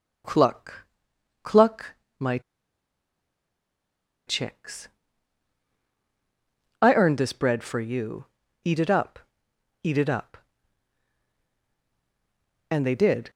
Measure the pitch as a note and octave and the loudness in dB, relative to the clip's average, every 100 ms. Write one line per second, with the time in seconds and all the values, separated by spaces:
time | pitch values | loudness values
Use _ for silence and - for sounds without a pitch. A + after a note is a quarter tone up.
0 | _ _ - D#3 B2+ - - - _ _ | _ _ -4 2 2 0 -20 -20 _ _
1 | _ _ _ _ - G#3+ A3 A3 - _ | _ _ _ _ 4 6 6 2 -20 _
2 | _ _ C3 B2+ _ _ _ _ _ _ | _ _ -6 -6 _ _ _ _ _ _
3 | _ _ _ _ _ _ _ _ _ _ | _ _ _ _ _ _ _ _ _ _
4 | _ _ - - A2+ _ - - - _ | _ _ -10 -8 -8 _ -20 -18 -20 _
5 | _ _ _ _ _ _ _ _ _ _ | _ _ _ _ _ _ _ _ _ _
6 | _ _ _ _ _ _ _ _ A#3 - | _ _ _ _ _ _ _ _ 4 4
7 | F3 C3+ C3 - C3 A#2 - B2 A2+ B2+ | 2 2 -2 -2 -2 -2 -4 -8 -6 -6
8 | A2 G2+ - _ _ _ F3 D#3+ D#3+ F#3+ | -8 -12 -16 _ _ _ -4 -2 0 0
9 | - - _ _ _ _ _ _ E3 C#3+ | -2 -14 _ _ _ _ _ _ -4 -2
10 | C#3+ B2 - - _ _ _ _ _ _ | 0 -4 -8 -20 _ _ _ _ _ _
11 | _ _ _ _ _ _ _ _ _ _ | _ _ _ _ _ _ _ _ _ _
12 | _ _ _ _ _ _ _ D#3 C3 B2+ | _ _ _ _ _ _ _ -2 -2 0
13 | G3+ A#2 A#2 | 0 0 -6